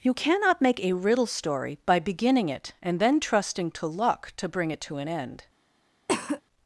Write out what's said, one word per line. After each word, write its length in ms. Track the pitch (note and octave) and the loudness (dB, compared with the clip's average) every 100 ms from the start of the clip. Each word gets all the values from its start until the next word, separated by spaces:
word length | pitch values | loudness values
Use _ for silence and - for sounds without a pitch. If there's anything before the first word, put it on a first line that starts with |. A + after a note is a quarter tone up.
You 120 | B3+ | 0
cannot 460 | B3 C#4+ G4 G4+ E4+ | 0 2 4 4 4
make 180 | C4 B3 | 2 2
a 140 | F#3 | 0
riddle 340 | F#3 G3 B3 A3+ | 0 2 2 0
story 500 | - E3 C#3 B2+ C#3+ | -2 -2 -2 -4 -4
by 140 | - F3+ | 2 2
beginning 500 | E3+ E3+ A#3+ C4 F3 | 2 0 2 4 2
it 240 | C3 - _ | -4 -12 _
and 180 | F3+ F3 | -4 2
then 200 | A3 D4+ | 2 2
trusting 520 | - G#3+ F#3+ - E3+ | 2 0 0 -4 -6
to 140 | - | -4
luck 480 | D#3+ E3+ A#3 - - - | -8 -2 -2 -2 -8 -10
to 120 | F3+ | -6
bring 220 | F#3 E3 | -2 -4
it 100 | - | -4
to 140 | - D3 | -8 -8
an 120 | D3 | -6
end. 360 | E3+ B2+ B2+ _ _ _ _ _ _ - - - D4 _ _ | -6 -8 -12 _ _ _ _ _ _ -4 -4 -2 -8 _ _